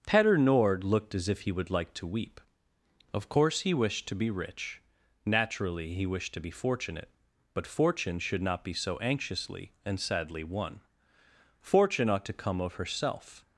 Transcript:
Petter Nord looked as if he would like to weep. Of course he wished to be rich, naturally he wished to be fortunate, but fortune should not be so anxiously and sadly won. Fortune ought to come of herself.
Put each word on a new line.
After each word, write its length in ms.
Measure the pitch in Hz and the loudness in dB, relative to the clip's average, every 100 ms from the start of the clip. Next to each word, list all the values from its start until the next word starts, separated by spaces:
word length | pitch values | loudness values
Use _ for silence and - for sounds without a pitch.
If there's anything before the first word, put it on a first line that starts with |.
Petter 320 | - 208 214 180 | 4 6 6 6
Nord 460 | 131 131 104 92 | 8 6 6 2
looked 320 | 95 107 104 | 2 2 2
as 140 | 98 90 | -4 -2
if 120 | 98 | -2
he 100 | - | -2
would 180 | 90 85 | -2 0
like 240 | 90 85 | -2 -2
to 120 | - 85 | -8 -6
weep. 340 | 110 - - _ _ _ _ _ _ _ | -6 -6 -12 _ _ _ _ _ _ _
Of 160 | 101 - | -6 0
course 320 | 143 156 - | 2 2 2
he 120 | 190 | 0
wished 340 | 160 110 - - | 2 0 0 -6
to 80 | |
be 140 | 98 113 | -2 -2
rich, 520 | 95 85 - - - _ _ _ _ | -2 -6 -8 -12 -12 _ _ _ _
naturally 680 | - 110 110 - 95 85 82 | 0 2 0 -2 -4 -4 -6
he 120 | 90 | -4
wished 280 | 95 92 - | -2 -2 -6
to 60 | - | -10
be 120 | 85 | -10
fortunate, 580 | - 127 123 - 80 - _ _ _ _ | -4 -2 -2 -4 -8 -12 _ _ _ _
but 140 | - - | -8 -6
fortune 520 | - 160 170 95 85 | 2 2 2 -4 -4
should 220 | - 95 | -2 -2
not 220 | 92 87 | -2 -2
be 100 | - | -6
so 240 | 85 - 87 | -6 -4 -4
anxiously 760 | 120 139 - 90 - 90 95 _ | -2 -2 -4 -8 -8 -12 -14 _
and 140 | 104 98 | -6 -4
sadly 440 | - 90 80 80 | -2 -2 -2 -8
won. 380 | 80 98 87 - _ _ _ _ _ _ _ _ | -6 -6 -6 -8 _ _ _ _ _ _ _ _
Fortune 480 | - 190 196 - 113 | 4 4 6 2 2
ought 160 | 98 | 2
to 80 | - | -2
come 260 | - 107 90 | -4 -2 -2
of 160 | 90 | -4
herself. 720 | - 90 - 147 - - - _ | -4 -6 -4 -4 -4 -14 -20 _